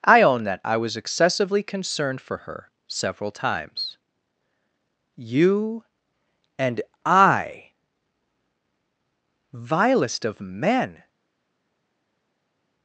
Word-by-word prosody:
I 225 +1 +9
own 120 - +4
that 95 -2 -4
I 110 - 0
was 115 -1 -4
excessively 185 - +1
concerned 160 -10 -4
for - - -8
her - - -15 0.2
several 100 +2 -5
times. - - -5 1.2
You 195 - +1 0.7
and 130 -3 -2 0.2
I! 190 +1 +4 1.8
Vilest 160 - +1
of 105 - -6
Men! 105 - -2
150 Hz, 80 wpm, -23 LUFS, -, 1.8 s, I